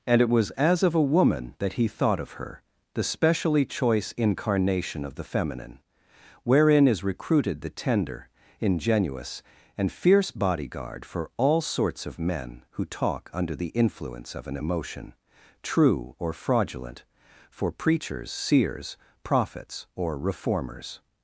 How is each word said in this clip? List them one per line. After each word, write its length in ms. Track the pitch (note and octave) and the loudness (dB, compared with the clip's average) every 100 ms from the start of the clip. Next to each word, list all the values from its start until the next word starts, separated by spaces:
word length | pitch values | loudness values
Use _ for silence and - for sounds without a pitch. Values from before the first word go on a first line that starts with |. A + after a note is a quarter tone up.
| - | 4
And 140 | A#2+ | 4
it 80 | A#2+ | 6
was 220 | A#2 G#2 | 4 2
as 320 | - D#3 F3+ | 0 2 4
of 120 | F#3 | 2
a 60 | D#3+ | 2
woman 540 | C#3+ D#3+ C#3+ C#2+ B1 - | 2 4 4 2 -6 -6
that 140 | G2 | -4
he 140 | - A2+ | 0 -2
thought 320 | - B2+ F2+ | 0 0 0
of 140 | C#2 | -4
her, 280 | - - - _ _ _ | -10 -12 -14 _ _ _
the 100 | - | -4
specially 640 | G#2 - D#3+ E3 E3 D3+ | -4 0 0 2 2 0
choice 460 | C3+ - B2 A2 - | 0 0 2 2 -2
incarnation 920 | - A2 F#2 - G2 F#2+ F#2 - D2+ | 0 0 0 0 2 2 0 -2 -8
of 100 | C#2+ | -8
the 80 | C#2+ | -8
feminine, 580 | D#2 A#2 E2 B1+ A#1 A#1+ _ _ _ _ - - | -4 -2 -2 -4 -12 -16 _ _ _ _ -20 -10
wherein 440 | - C#3 D#3 D3 C#3 | 2 4 6 6 6
is 160 | G2 | 4
recruited 580 | G2 F#2 - D#3 A2 D2 | -2 -4 2 2 2 -4
the 80 | D#2+ | -8
tender, 600 | - C#3 A2 D2+ A#1+ - _ _ _ | -4 0 0 0 -6 -14 _ _ _
ingenuous, 840 | G#2+ F2 F2 A2 E2 C2 A#1+ - _ _ _ - | 0 0 2 2 0 -4 -10 -14 _ _ _ -2
and 140 | F#2+ | -2
fierce 400 | - F3 G3+ F#3+ | 2 4 4 4
bodyguard 760 | - G2 E2 C2+ D2+ A#1+ A1 | 0 0 0 -4 -8 -8 -10
for 260 | - E2+ D#2+ - | -8 -6 -6 0
all 240 | C3+ D#3+ | 2 2
sorts 440 | D3+ - G2 - | 0 0 -2 -2
of 140 | - C#2 | -10 -2
men 440 | E2+ E2 B1 A#1+ _ | -2 -2 -6 -12 _
who 140 | - | -6
talk 440 | F#2+ - A#2 C2+ - | -6 -2 -2 -2 -6
under 220 | F2 F2 | -4 -4
the 140 | C#2+ F2 | -4 -4
influence 680 | A#2 A#2 - C#2 A#1+ A#1+ | 2 0 0 -8 -8 -10
of 120 | D2+ C2 | -10 -6
an 100 | C#2 | -4
emotion, 560 | D#2 E2+ - - G#1+ - _ _ - _ | -2 -2 -4 -10 -12 -18 _ _ -20 _
true 540 | - - D3 D2 A#1+ - | -4 4 4 4 -4 -6
or 140 | E2+ | -6
fraudulent; 720 | D#2 - B2 G2 C2 B1 A1+ _ _ _ - - | -4 0 0 0 -6 -10 -14 _ _ _ -20 -20
for 220 | - F#2 | -4 -4
preachers, 600 | - D#3+ D#3+ - C2 A1+ | -2 0 0 -2 -8 -8
seers, 640 | - - C#3+ E2+ G#1+ - - _ _ | -10 2 4 4 -4 -12 -16 _ _
prophets, 640 | - C3+ G#2+ - - - - | -2 0 0 -8 -14 -16 -14
or 220 | - F2 C#2+ | -4 -4 -2
reformers. 840 | F2 F#2 B2+ F#2+ B1+ A#1+ - - _ _ | -4 -2 -2 -2 -4 -10 -14 -16 _ _